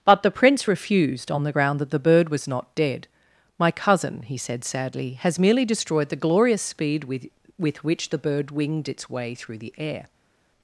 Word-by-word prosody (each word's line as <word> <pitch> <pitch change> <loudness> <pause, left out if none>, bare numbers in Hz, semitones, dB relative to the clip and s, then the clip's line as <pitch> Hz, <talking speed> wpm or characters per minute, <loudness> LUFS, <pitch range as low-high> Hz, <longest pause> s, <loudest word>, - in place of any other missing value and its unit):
But 200 0 +7
the 205 - +4
prince 255 +4 +5
refused 170 - +1
on 145 0 -1
the 150 - -2
ground 145 -1 +1
that 145 -2 -4
the 155 - -1
bird 165 +3 +5
was 145 -2 -4
not 125 -1 -6
dead." 150 -5 -1 0.5
My 170 -1 +4
cousin," 195 0 +1
he 135 - -9
said 120 0 -6
sadly," 130 0 -5
has 180 -1 0
merely 225 +8 +5
destroyed 160 -10 0
the 160 -4 -7
glorious 205 +6 +4
speed 150 -1 -3
with 130 -1 -7 0.3
with 150 -5 -3
which 160 +3 -2
the 160 - -3
bird 145 -1 -3
winged 150 0 -3
its 135 - -9
way 120 -1 -6
through 115 -2 -13
the 115 +2 -14
air." 155 -1 -7
150 Hz, 195 wpm, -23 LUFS, 135-170 Hz, 0.5 s, But